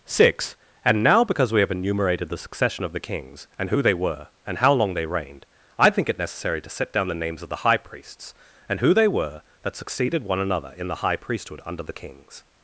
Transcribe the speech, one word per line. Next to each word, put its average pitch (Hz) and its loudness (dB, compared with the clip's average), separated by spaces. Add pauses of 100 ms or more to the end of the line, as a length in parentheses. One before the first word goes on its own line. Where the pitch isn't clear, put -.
Six, - 4 (280)
And 110 4
now, 185 6
because 143 0
we 110 6
have 95 4
enumerated 92 0
the 85 -4
succession - -4
of 85 -4
the 85 -6
kings, 71 -10 (120)
and 95 -4
who 139 2
they 110 4
were, 82 -2 (180)
and 98 -6
how 131 6
long 104 2
they 82 -2
reigned, 73 -6 (320)
I 165 6
think 202 -2
it - -4
necessary 87 -2
to - -16
set - -6
down 98 0
the 87 -2
names 82 -6
of 80 -12
the 80 -8
high 117 4
priests, - -14 (340)
and 95 -2
who 131 4
they 220 4
were 78 -2 (180)
that - -6
succeeded - -4
one 95 0
another 87 -2
in 90 -6
the 87 -4
high 87 0
priesthood - -8
under 82 -6
the 78 -8
Kings. 69 -16 (200)